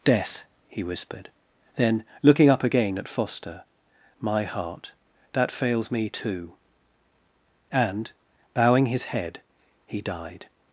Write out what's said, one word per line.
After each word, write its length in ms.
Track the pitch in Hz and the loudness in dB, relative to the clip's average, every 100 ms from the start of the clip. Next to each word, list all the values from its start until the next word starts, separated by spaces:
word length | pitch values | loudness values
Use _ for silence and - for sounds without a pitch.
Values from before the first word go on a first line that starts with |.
Death," 400 | - 107 - - - _ _ | 4 2 0 -12 -18 _ _
he 160 | - | -8
whispered. 460 | 87 92 - - - _ _ _ _ | -6 -6 -10 -16 -16 _ _ _ _
Then, 280 | - 117 110 - - | 0 2 2 -4 4
looking 260 | 143 147 143 | 4 8 6
up 140 | 131 | 6
again 340 | 123 127 104 95 | 2 2 0 -2
at 100 | - | -6
Foster, 560 | - 107 - - 85 - _ _ _ _ _ | -4 -4 -6 -12 -14 -18 _ _ _ _ _
"My 240 | 110 107 | -2 -2
heart. 480 | 98 - 85 87 - _ _ _ _ | -2 -6 -6 -10 -16 _ _ _ _
That 180 | 131 127 | -2 -2
fails 400 | - 123 117 110 | -2 -2 -2 -2
me 180 | 120 107 | -4 -4
too." 440 | - 110 92 85 - _ _ _ _ _ _ _ _ _ _ _ | -4 -6 -6 -10 -18 _ _ _ _ _ _ _ _ _ _ _
And, 400 | 135 107 101 110 _ _ _ _ | 0 0 -2 -8 _ _ _ _
bowing 320 | - 117 127 127 | 2 4 6 2
his 180 | 123 | -2
head, 360 | - 117 85 - _ _ _ _ | -4 -4 -4 -10 _ _ _ _
he 160 | _ 107 | _ -8
died. 460 | 104 87 85 90 - _ _ | -6 -8 -10 -14 -20 _ _